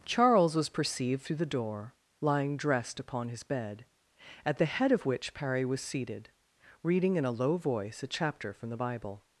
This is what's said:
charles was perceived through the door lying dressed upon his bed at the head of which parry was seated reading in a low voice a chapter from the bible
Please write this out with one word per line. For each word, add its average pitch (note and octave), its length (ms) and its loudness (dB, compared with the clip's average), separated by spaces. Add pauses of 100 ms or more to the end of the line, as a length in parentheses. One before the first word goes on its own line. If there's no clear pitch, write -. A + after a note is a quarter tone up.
charles G#3+ 520 6
was D#3 140 2
perceived C3+ 520 -2
through - 160 -4
the E3 80 0
door A2+ 480 -4 (280)
lying C#3+ 360 2
dressed C3 420 -2
upon A#2+ 300 -6
his A#2 140 -10
bed A2+ 420 -6 (600)
at D3 120 0
the E3+ 80 4
head C4 260 2
of F#3+ 140 2
which - 280 -2
parry C3 320 -2
was C3 160 -2
seated A#2+ 480 -8 (540)
reading F3+ 320 2
in D3+ 100 2
a B2 60 2
low B2+ 260 0
voice A2+ 460 -2
a C3 40 -8
chapter C#3+ 460 -4
from A#2 160 -10
the A#2 80 -8
bible A2+ 460 -6 (160)